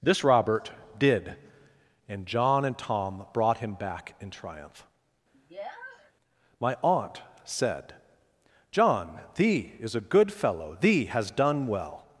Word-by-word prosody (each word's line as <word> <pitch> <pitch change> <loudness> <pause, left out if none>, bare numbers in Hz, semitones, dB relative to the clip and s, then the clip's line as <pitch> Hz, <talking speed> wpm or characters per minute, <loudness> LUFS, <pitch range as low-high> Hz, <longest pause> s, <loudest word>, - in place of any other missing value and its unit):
This 185 +4 +3
Robert 115 -5 +3 0.3
did, - - +2 0.7
and 100 -2 -10
John 130 +7 +2
and 130 -2 -2
Tom 100 -4 -5
brought 115 0 +2
him 115 -3 -8
back 95 - -9
in 100 - -13
triumph. - - -16 1.7
My - - -1
aunt - - +1 0.2
said: - - -4 0.8
"John, - - +2
thee 195 +2 +1
is 115 0 -8
a 115 - -2
good 205 - +4
fellow, 80 - -3
thee 195 -1 +5
has 115 -5 -3
done 145 0 +1
well." 100 -5 -6
115 Hz, 125 wpm, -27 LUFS, 100-145 Hz, 1.7 s, thee